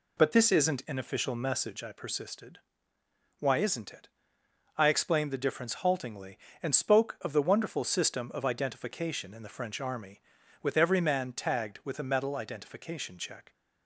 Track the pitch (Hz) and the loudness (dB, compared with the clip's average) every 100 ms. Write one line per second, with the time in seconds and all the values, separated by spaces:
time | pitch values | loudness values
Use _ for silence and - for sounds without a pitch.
0 | _ - 156 233 220 180 139 135 - 131 | _ 4 6 6 6 4 4 -2 -4 -6
1 | - 131 - 120 131 127 113 95 113 - | -4 -4 -2 -2 -2 -2 -4 -8 -12 -12
2 | 117 - 110 - 120 175 _ _ _ _ | -8 -8 -8 -12 -16 -20 _ _ _ _
3 | _ _ _ _ 139 131 202 - 104 - | _ _ _ _ 2 2 2 -2 -8 -16
4 | - _ _ _ _ _ _ - 151 151 | -20 _ _ _ _ _ _ 2 4 4
5 | - 160 151 131 135 - 120 - 180 185 | 2 0 2 0 -2 -2 -10 -2 0 0
6 | 123 104 95 98 - - 123 123 - 208 | -4 -10 -12 -14 -20 -6 -2 -2 6 6
7 | 226 - 160 147 143 208 190 151 123 - | 6 -4 0 2 4 2 2 -2 0 2
8 | 156 131 120 151 127 123 135 - - - | 2 0 -6 -2 -2 0 -2 -4 -10 -6
9 | 165 143 92 110 107 - 117 - 131 123 | -4 -4 -8 -12 -14 -8 -8 -4 -4 -4
10 | 98 98 _ _ _ _ 147 156 170 185 | -8 -16 _ _ _ _ 0 4 4 4
11 | 165 139 127 - 165 127 107 - 143 131 | 4 2 -2 -4 -2 -2 -4 -8 -8 -6
12 | 131 135 135 139 110 107 - - - 165 | 0 0 0 -4 -6 -10 -10 -12 -10 -8
13 | - 90 - 104 - _ _ _ | -8 -10 -12 -12 -20 _ _ _